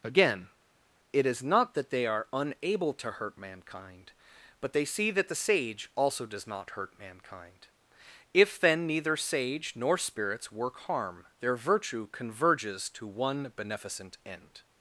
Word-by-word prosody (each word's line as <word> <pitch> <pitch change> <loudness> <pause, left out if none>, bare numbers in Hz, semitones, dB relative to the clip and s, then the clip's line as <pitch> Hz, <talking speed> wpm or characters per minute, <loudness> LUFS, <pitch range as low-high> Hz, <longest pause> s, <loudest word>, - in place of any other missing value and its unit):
Again, 130 - +5 0.6
it 140 -1 +5
is 125 0 0
not 240 - +4
that 135 - -2
they 125 -2 +1
are 110 -1 -1
unable 145 +4 -1
to 115 -3 -7
hurt 105 -1 -8
mankind, 95 0 -16 0.5
but - - -6
they 145 0 +3
see 210 +9 +1
that 195 -1 +2
the - - -5
Sage 110 - +1
also 140 -3 +1
does 105 -1 -10
not 100 -2 -9
hurt 95 -1 -9
mankind. 95 -2 -18 0.7
If 200 +2 +7
then 165 -1 +5
neither 155 0 +1
Sage 140 +2 -1
nor - - +2
spirits - - -3
work 120 +4 -5
harm, 90 0 -5
their 125 +1 +1
virtue 125 - 0
converges 115 - 0
to 110 - -13
one 135 +5 -3
beneficent 105 -3 -8
end. - - -15
125 Hz, 150 wpm, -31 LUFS, 100-155 Hz, 0.7 s, If